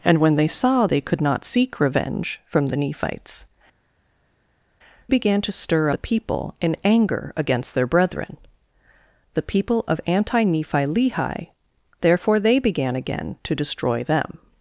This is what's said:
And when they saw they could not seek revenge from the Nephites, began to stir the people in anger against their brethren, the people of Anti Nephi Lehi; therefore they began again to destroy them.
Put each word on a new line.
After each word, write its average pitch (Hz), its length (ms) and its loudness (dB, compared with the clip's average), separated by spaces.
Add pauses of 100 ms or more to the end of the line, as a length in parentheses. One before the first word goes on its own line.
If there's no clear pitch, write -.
And 170 160 4
when 156 160 4
they 151 120 2
saw 247 420 2
they 143 120 0
could - 200 -2
not 143 240 0
seek 247 340 -2
revenge 143 640 -2
from 143 220 0
the 127 100 -2
Nephites, - 680 -6 (1600)
began 208 360 2
to 202 100 -4
stir 156 380 0
the 139 80 0
people - 640 -4
in 165 240 0
anger 208 520 2
against 131 380 -2
their 127 120 2
brethren, - 520 0 (960)
the 156 80 0
people 202 460 -2
of 160 180 0
Anti 214 380 0
Nephi 156 420 0
Lehi; 214 600 -2 (540)
therefore 175 380 4
they 226 200 4
began 139 360 0
again - 480 -6
to 156 120 -2
destroy 123 480 -2
them. - 340 -2 (240)